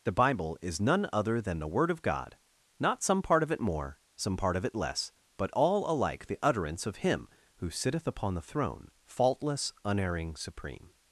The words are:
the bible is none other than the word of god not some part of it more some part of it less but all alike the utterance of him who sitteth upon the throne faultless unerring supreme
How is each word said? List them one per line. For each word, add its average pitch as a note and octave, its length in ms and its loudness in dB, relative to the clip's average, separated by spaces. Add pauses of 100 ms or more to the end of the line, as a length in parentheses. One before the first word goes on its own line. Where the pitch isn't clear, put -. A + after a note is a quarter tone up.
the A2+ 80 2
bible F#2+ 520 2
is E2+ 180 -4
none F3 320 4
other G#2+ 280 2
than F2+ 180 -2
the D2+ 80 -4
word C3 240 2
of E3 100 -4
god C#2 360 -2 (420)
not G3 240 0
some F#3+ 180 4
part D#3+ 220 4
of D3+ 80 -2
it - 80 -2
more D2+ 400 -2 (160)
some G2 200 -2
part F#2 200 2
of F#2 100 0
it - 100 -4
less E2+ 360 -2 (260)
but F#2+ 160 -2
all E3 380 2
alike G2 340 0
the G2+ 180 -6
utterance F2+ 440 0
of G2+ 100 -4
him G2+ 320 0 (280)
who F2+ 120 -4
sitteth C#3+ 380 -2
upon G#2+ 260 -2
the E2+ 80 -2
throne A2 480 -6 (160)
faultless C3+ 680 0 (120)
unerring F2 520 0
supreme - 540 -12 (220)